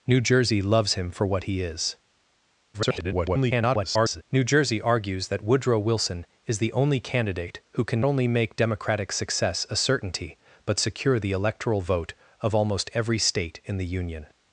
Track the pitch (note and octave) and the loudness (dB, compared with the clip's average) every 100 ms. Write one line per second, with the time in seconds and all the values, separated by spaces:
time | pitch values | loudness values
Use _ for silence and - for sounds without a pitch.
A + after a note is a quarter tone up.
0 | - B2+ A#2 B2+ A#2+ G#2+ G2 A2 G#2 - | 4 2 6 4 4 0 4 2 2 -2
1 | F2+ - G2+ F#2+ G2+ F#2+ F2+ D#2 - - | -4 -2 -2 -2 -2 -4 -4 -4 -6 -8
2 | _ _ _ _ _ _ _ G2+ G#2+ - | _ _ _ _ _ _ _ -4 -2 -2
3 | E2+ E2+ E2+ F2+ B2+ A#2+ A2+ G#2+ G2 A2 | -2 -2 2 2 2 2 2 0 0 2
4 | A2+ G2+ - C3 B2 C#3+ C3 G#2+ A#2 A#2+ | 0 -2 -2 0 4 2 2 0 2 0
5 | G2 F#2+ F#2 G2 G#2 C3 B2+ A2+ G#2 A2+ | 0 -4 -4 -4 2 2 4 2 2 0
6 | - F2 - _ - G#2+ A2+ B2 C#3+ C3+ | -2 -6 -10 _ -6 -2 0 2 2 0
7 | - B2+ G#2+ F2+ F2 - _ - A2+ A#2+ | 0 -2 -2 -4 -6 -10 _ -4 0 2
8 | C#3 C#3 B2 A#2+ A2+ - A2+ G#2+ - G#2+ | 2 2 2 2 0 0 0 0 -2 -2
9 | G2 - G#2 - G2+ F2+ - G#2 - C3 | -2 -6 -4 -2 -2 -2 -4 -2 0 0
10 | G2 - F2 - _ - - G2+ A2 - | -2 -8 -10 -14 _ -10 -4 -2 -2 -2
11 | C#3 B2 G2 F#2+ G#2 - - G#2 F2+ F2+ | 0 0 0 0 -2 -2 -2 -2 0 -2
12 | D#2+ - _ _ A2 G#2+ G#2+ G2 - A#2 | -2 -12 _ _ 0 2 2 0 -2 -2
13 | A2+ A2+ - - E2+ - - G2 F2+ F#2 | 0 0 0 -2 -6 -8 -8 -4 -2 -4
14 | F2 D#2+ D#2 _ _ | -4 -8 -12 _ _